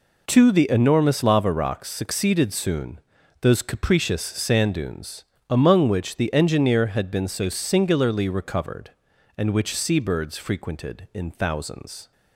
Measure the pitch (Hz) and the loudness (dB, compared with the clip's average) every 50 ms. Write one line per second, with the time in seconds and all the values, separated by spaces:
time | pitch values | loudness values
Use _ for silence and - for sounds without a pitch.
0 | _ _ _ _ _ - - 254 247 247 202 175 147 - 127 113 117 139 151 160 | _ _ _ _ _ 2 6 6 6 8 6 4 2 4 4 4 4 4 4 4
1 | 151 147 139 - - 110 107 107 98 98 82 80 73 65 65 - - - - - | 4 2 0 2 4 4 4 4 4 0 0 0 -2 -4 -4 -8 -12 -14 -10 -10
2 | 110 - - - - 202 202 175 139 104 - - - 98 85 76 65 62 - - | -8 -8 -6 -2 0 0 2 2 0 0 -2 -6 -4 -2 -2 -2 -4 -8 -14 -18
3 | _ _ _ _ _ _ _ _ - 123 123 - - - - - - - 185 175 | _ _ _ _ _ _ _ _ 4 4 4 4 0 -8 -8 -8 0 0 0 0
4 | - - 90 82 - - - - - - 120 113 107 107 92 87 71 64 55 50 | 0 -2 -4 -4 -6 -10 -8 -8 -2 0 2 2 2 0 -2 -4 -8 -8 -10 -14
5 | - - - - _ _ _ _ _ - 123 123 139 165 196 190 156 117 101 92 | -16 -16 -16 -18 _ _ _ _ _ 0 2 4 6 6 6 6 4 2 2 0
6 | - - - - 120 - - 143 170 165 160 151 139 127 120 113 113 107 98 113 | -2 -6 -4 -4 -4 0 2 2 2 4 2 2 2 2 2 2 0 0 -2 -4
7 | 95 92 101 95 95 92 - - 101 92 - - - - - 185 196 175 170 143 | -4 -2 -4 -4 -4 -4 -4 -4 -4 -4 -4 -6 -4 0 2 2 2 2 2 2
8 | 131 120 107 104 101 95 92 95 - - - 92 80 - - 50 - - _ _ | 2 0 0 0 -2 -2 -2 -4 -6 -4 -4 -4 -4 -4 -12 -14 -16 -20 _ _
9 | _ _ _ _ _ _ _ - 107 107 101 107 104 - - - - - 170 156 | _ _ _ _ _ _ _ -4 -2 0 0 0 -2 -2 -6 -6 -2 0 0 0
10 | 120 101 90 80 78 76 - - - - 104 90 - 90 80 - - 65 58 - | 0 0 -2 -2 -2 -6 -10 -12 -6 -6 -6 -6 -6 -10 -10 -8 -10 -12 -12 -12
11 | 92 _ _ 90 87 85 - _ 95 87 78 76 73 - - - - - - - | -18 _ _ -8 -8 -8 -4 _ -2 -2 -2 -4 -6 -10 -12 -14 -16 -16 -18 -18
12 | - _ _ _ _ _ _ | -20 _ _ _ _ _ _